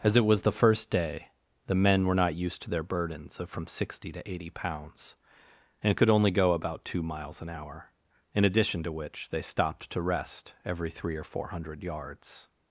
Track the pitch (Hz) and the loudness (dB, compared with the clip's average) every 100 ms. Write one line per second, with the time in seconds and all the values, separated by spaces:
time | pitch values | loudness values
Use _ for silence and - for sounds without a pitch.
0 | 110 110 107 107 107 - 113 110 - 95 | 6 6 6 4 4 4 4 4 0 -2
1 | 80 76 - _ _ _ - 95 98 95 | -2 -6 -12 _ _ _ -2 2 4 4
2 | 92 92 87 82 90 - - 85 78 90 | 4 4 2 0 -4 -6 -4 -4 -2 -4
3 | 85 76 78 - 90 98 95 - 95 - | -4 -6 -12 -10 -8 -8 -6 -4 -4 -6
4 | 92 85 - 90 85 - 90 76 76 - | -10 -10 -8 -8 -8 -6 -6 -6 -10 -16
5 | - - _ - - _ _ _ 107 95 | -20 -20 _ -20 -20 _ _ _ 0 4
6 | 110 107 104 95 92 85 85 82 - 90 | 6 6 6 6 4 2 -2 -6 -6 -4
7 | 82 78 73 78 85 80 76 73 - _ | -2 -6 -8 -10 -10 -8 -10 -12 -16 _
8 | _ _ _ 107 101 104 104 87 82 78 | _ _ _ 2 4 4 2 -2 -4 -6
9 | 76 - - 82 - - 80 78 - 92 | -8 -10 -6 -6 -2 0 0 -2 -6 -2
10 | 87 85 65 - - _ - 85 82 - | 0 -2 -4 -12 -14 _ -8 -4 -4 -4
11 | 85 78 76 - - 85 78 78 90 80 | -6 -6 -6 -8 -8 -8 -8 -8 -8 -8
12 | 71 - - - - _ _ | -10 -14 -14 -16 -18 _ _